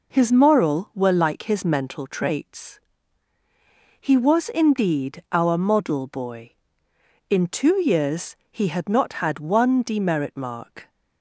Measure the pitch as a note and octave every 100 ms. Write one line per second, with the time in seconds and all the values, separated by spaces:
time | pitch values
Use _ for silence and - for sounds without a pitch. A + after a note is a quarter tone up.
0 | _ C4+ A#3 B3 D4 D4 E3 D3 G3 -
1 | F#3+ F3+ D#3+ D3+ - G#3 F3+ D3 C3 -
2 | C3+ - C#3+ D3+ - - - - _ _
3 | _ _ _ _ _ _ _ _ _ _
4 | - C4 B3 E4 - D#4+ D#4 C4 G3+ D3
5 | C3+ - _ F3 E3+ E3+ F#3+ G#3+ F3+ C#3+
6 | C3 C3+ B2 A#2 A2+ _ _ _ _ _
7 | _ _ _ F#3+ F3 - C#4+ G4 E4 E3+
8 | C#3+ E3 - - _ - G3 E3 F3 A#3
9 | - - E3 D3 D3+ G#3+ B3 C4 A#3 G#3+
10 | F#3 D#3+ C#3+ - B2+ A#2 - - - _
11 | _ _